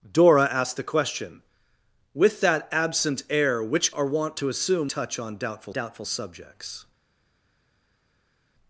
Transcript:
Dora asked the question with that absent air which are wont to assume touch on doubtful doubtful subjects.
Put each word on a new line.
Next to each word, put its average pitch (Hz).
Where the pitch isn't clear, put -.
Dora 147
asked 127
the 135
question 113
with 202
that 165
absent 156
air 139
which 123
are 143
wont 151
to 139
assume 156
touch 131
on 110
doubtful 104
doubtful 113
subjects. -